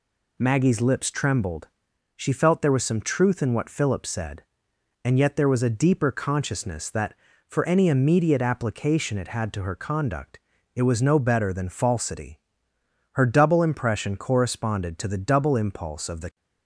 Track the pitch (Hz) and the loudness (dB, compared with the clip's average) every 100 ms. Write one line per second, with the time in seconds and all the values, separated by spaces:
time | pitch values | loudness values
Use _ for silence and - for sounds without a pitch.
0 | _ _ _ _ 127 139 131 110 120 127 | _ _ _ _ 0 2 2 2 0 0
1 | - - 143 135 95 80 - _ _ _ | -4 -2 0 0 -2 -6 -12 _ _ _
2 | _ _ - 131 160 165 147 131 - 110 | _ _ -4 2 2 4 2 2 0 -2
3 | - - 190 180 135 117 - - 143 101 | -4 2 2 2 0 0 -4 -2 0 0
4 | - - 78 73 _ _ _ _ _ _ | -4 -8 -8 -12 _ _ _ _ _ _
5 | 120 127 143 - 139 127 123 110 160 185 | 0 2 2 2 2 2 0 2 2 4
6 | 143 - - 147 - 107 - 80 - 110 | 0 -2 -2 -2 -2 -6 -8 -10 -6 -4
7 | 107 _ _ _ _ - - 185 185 135 | -4 _ _ _ _ -4 0 2 4 4
8 | 139 180 165 135 123 123 113 - 147 156 | 4 4 4 2 0 -2 -4 -4 -2 -2
9 | - 101 85 117 110 104 92 90 - 156 | -2 -6 -6 -6 -4 -4 -6 -8 -6 -4
10 | 139 78 - - _ _ _ - 123 113 | -4 -6 -12 -20 _ _ _ 0 0 2
11 | 135 151 123 117 101 92 92 - 123 120 | 4 2 2 0 0 -4 -6 -2 0 0
12 | - - 69 - _ _ _ _ _ _ | -4 -8 -12 -18 _ _ _ _ _ _
13 | _ - 120 143 151 170 165 143 123 104 | _ 0 4 6 6 4 2 0 -2 -2
14 | 101 98 - 127 123 - 113 104 87 82 | -4 -6 0 0 0 -2 -4 -2 -4 -6
15 | 101 98 95 139 147 127 104 - 82 78 | -6 -4 0 2 2 0 -2 -4 -10 -8
16 | - 82 85 _ _ _ | -10 -10 -10 _ _ _